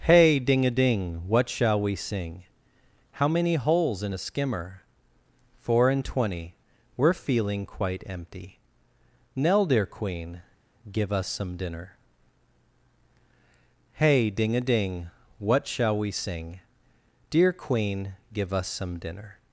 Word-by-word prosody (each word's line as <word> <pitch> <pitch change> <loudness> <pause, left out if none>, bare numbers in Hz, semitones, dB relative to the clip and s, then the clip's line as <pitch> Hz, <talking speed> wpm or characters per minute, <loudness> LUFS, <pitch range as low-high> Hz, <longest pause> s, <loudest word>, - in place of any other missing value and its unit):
Hey 165 -4 +9
ding 130 0 +3
a 125 - +3
ding, 105 -10 +1
what 120 +4 +3
shall 110 -4 +2
we 100 -1 -1
sing? 90 -2 -6 0.7
How 140 +1 +1
many 170 +2 +2
holes 155 - +1
in 100 -1 -4
a 95 - -5
skimmer? 95 -4 -5 0.8
Four 120 +2 +4
and 135 0 0
twenty, 90 -9 -3 0.4
we're 150 +6 +5
feeling 105 - -1
quite 95 -3 -5
empty; 90 0 -12 0.8
nell 180 +10 +4
Dear 120 - +3
Queen, 90 -4 -7 0.5
give 105 -1 -2
us 95 -2 -1
some 90 -3 -5
dinner. 90 0 -8 2.0
Hey 140 -8 +4
ding 110 +3 0
a - - +1
ding, 100 -9 -1 0.3
what 115 +6 +2
shall 110 -4 0
we 105 -1 -2
sing? 85 -2 -6 0.7
Dear 180 +3 +5
Queen, 100 - -3 0.2
give 100 -3 -3
us 95 -1 -1
some 90 -1 -6
dinner. 100 +5 -11
105 Hz, 130 wpm, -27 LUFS, 95-130 Hz, 2.0 s, Hey